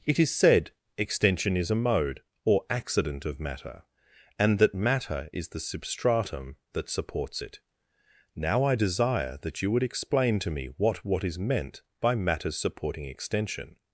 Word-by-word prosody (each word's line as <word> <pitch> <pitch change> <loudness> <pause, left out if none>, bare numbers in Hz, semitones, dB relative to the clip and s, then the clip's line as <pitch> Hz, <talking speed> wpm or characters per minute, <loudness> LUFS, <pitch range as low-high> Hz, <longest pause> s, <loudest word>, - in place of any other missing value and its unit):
It 150 - +1
is 165 -4 +5
said - - +6 0.3
EXTENSION 95 -1 +2
is 90 0 0
a 110 - +3
MODE 110 - +1 0.2
or - - +5
accident 70 0 -1
OF 75 -3 -4
MATTER, 70 -4 -8 0.6
and 105 0 +4
that 110 -1 +6
Matter 95 - 0
is - - -6
the - - -8
SUBSTRATUM 105 - -1 0.2
that - - -5
supports - - -4
it. - - -12 0.7
Now 80 +12 +1
I 135 -2 +4
desire 100 - 0
that 80 - -6
you 100 - +1
would 120 +2 +3
explain 125 -2 +1
to 95 -3 -3
me 65 -4 -6
what 105 -2 +1
what 95 -1 -1
is 90 -1 -3
meant - - -2 0.2
by 120 +1 +3
Matter's 90 -9 -1
SUPPORTING 75 - -4
extension. 105 +10 -5
100 Hz, 160 wpm, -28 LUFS, 80-115 Hz, 0.7 s, said